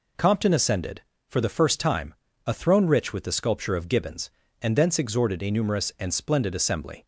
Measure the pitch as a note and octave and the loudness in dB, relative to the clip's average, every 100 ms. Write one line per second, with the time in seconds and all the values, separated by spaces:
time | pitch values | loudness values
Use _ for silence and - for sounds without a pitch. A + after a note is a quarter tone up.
0 | _ - F3+ G3+ G3+ D#3+ - G2 D#2+ - | _ 0 2 4 2 2 2 0 -4 -10
1 | _ _ _ C3 G#2+ - D#3+ - D#3+ E2+ | _ _ _ -2 -2 2 0 2 -2 -2
2 | D2 _ _ _ - - - G3 F3+ C3+ | -6 _ _ _ -6 -2 2 4 4 2
3 | - G2 - - A#2+ G#2 - F2+ E2+ G#2+ | 2 -6 -4 -4 -2 -2 -2 -4 0 -2
4 | D#2 - - _ _ _ A2+ A2+ F3 E3 | -2 -10 -14 _ _ _ 0 2 2 0
5 | B2 A2+ A#2+ F2+ G2 G#2+ G#2+ G#2 - - | -2 0 0 -2 -2 0 0 -2 -4 -6
6 | F#2 - - D3 G2+ F2+ - E2+ - D#2 | -6 -6 -2 0 0 -2 -2 -4 -6 -14